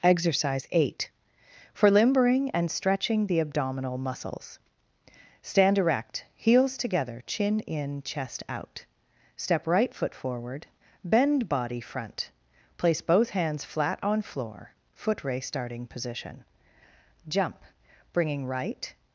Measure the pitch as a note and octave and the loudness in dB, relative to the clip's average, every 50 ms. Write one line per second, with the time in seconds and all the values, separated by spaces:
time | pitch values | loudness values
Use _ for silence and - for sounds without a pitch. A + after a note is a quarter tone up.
0 | - F3+ F#3 F3 E3 E3+ C#3+ - - C#3 C3+ C3+ - _ - E3+ D#3+ F#3+ - - | 8 6 6 6 4 0 0 0 -2 -2 -2 -2 -4 _ 2 2 2 2 0 -6
1 | - - _ _ _ _ _ _ _ - - - - - _ - - G#3 G3 G3+ | -10 -10 _ _ _ _ _ _ _ -20 -20 -20 -20 -20 _ 4 4 6 6 6
2 | A3 B3+ C4+ C4+ B3 B3 B3+ C4 C#4 - - F3 E3+ E3+ - - - F#3+ G3 G3 | 6 6 4 4 4 4 4 2 0 0 0 0 0 0 -2 -2 0 0 0 0
3 | - - A3 G#3+ G#3+ F#3 F3+ E3 D#3 D#3 B2+ D3 C3+ C3 C3 C3+ C3 B2+ B2+ C3 | 0 0 0 0 2 2 2 2 2 0 0 -2 -2 0 -2 -2 -4 -4 -4 -2
4 | C3 C3+ B2+ - - - - - - - - - _ _ _ _ _ _ _ _ | -4 -4 -4 -4 -6 -8 -8 -8 -12 -14 -20 -20 _ _ _ _ _ _ _ _
5 | _ - - - - - _ _ _ - - G3 F#3+ G3 G3+ G3 F3+ E3+ C#3+ A2+ | _ -20 -20 -20 -20 -20 _ _ _ 0 4 4 4 6 4 4 2 2 0 0
6 | - _ - - - _ _ _ - A3+ A#3 B3+ C4+ C4 C4 - - G#3+ F3+ D#3+ | -4 _ -14 -14 -14 _ _ _ 2 4 6 6 4 2 -2 -6 -4 -2 0 -2
7 | C3 A#2+ A#2 A#2+ - - - - G3+ G#3 G#3+ G#3+ - - D#3+ D3+ C#3+ C#3 C#3+ C#3+ | -2 -2 -6 -12 -10 -10 -4 -2 0 0 0 -2 -2 -4 -4 -4 -2 -4 -6 -6
8 | - - - D#3 C3 - - - - - B2+ G#2 - _ _ - - _ _ _ | -8 -6 -6 -6 -6 -6 -8 -12 -10 -8 -8 -8 -8 _ _ -18 -18 _ _ _
9 | _ _ _ _ _ _ _ - - - F3 D3+ - D#3+ E3+ F#3+ B3 B3 - - | _ _ _ _ _ _ _ -12 -2 0 0 0 2 2 2 2 2 0 0 -4
10 | E3+ - - - - C3 B2 A#2+ A#2+ A#2+ C3 D3+ - _ _ _ _ _ _ _ | -4 -4 -4 -4 -6 -4 -4 -4 -6 -8 -8 -10 -12 _ _ _ _ _ _ _
11 | - E3+ G#3 A#3 C4+ C#4+ D4 C#4 A3+ - D3+ C3 B2 A2+ B2 B2 A2+ - - B2+ | -2 2 4 4 4 4 2 0 2 0 0 0 0 -2 -4 -6 -6 -8 -8 -8
12 | A2+ G#2 - - - - _ _ _ _ _ _ _ _ _ - - E3+ D#3+ - | -8 -8 -10 -10 -12 -12 _ _ _ _ _ _ _ _ _ 2 2 2 2 2
13 | - - E3 G3+ A#3+ - - G3 E3 D#3 D3+ D3 - - - D#3+ D3 D#3+ F#3 - | 2 4 4 4 4 2 0 -2 0 0 -2 -4 -8 -6 -2 -2 0 0 -2 -2
14 | - G3+ G#3+ G#3+ G#3 - - C#3 A#2+ A2 G#2+ - G2+ - _ _ _ _ _ - | -2 0 0 0 -2 -4 -6 -6 -6 -6 -8 -14 -18 -20 _ _ _ _ _ -6
15 | - G#3+ G#3+ - - C#3 B2 C3 - - - C#3 B2 A#2+ B2 A#2+ B2 - - - | -2 -2 -2 -2 -2 -4 -4 -4 -4 -6 -6 -6 -6 -4 -6 -8 -10 -10 -10 -8
16 | B2+ B2 A#2 - - - - C3+ - _ _ _ _ _ _ _ _ _ _ _ | -8 -6 -8 -8 -10 -12 -14 -14 -18 _ _ _ _ _ _ _ _ _ _ _
17 | _ _ _ _ _ D#3 D3 G3 F3+ C#3+ - _ - - _ _ _ _ - _ | _ _ _ _ _ -4 -2 -2 -2 -2 -4 _ -20 -20 _ _ _ _ -20 _
18 | _ _ _ F3 E3 D#3 D3 C#3+ C3+ B2+ C3 B2+ C3+ G3 - _ - - - _ | _ _ _ 0 0 0 -2 -4 -4 -4 -4 -4 -4 -6 -6 _ -12 -14 -14 _
19 | _ _ | _ _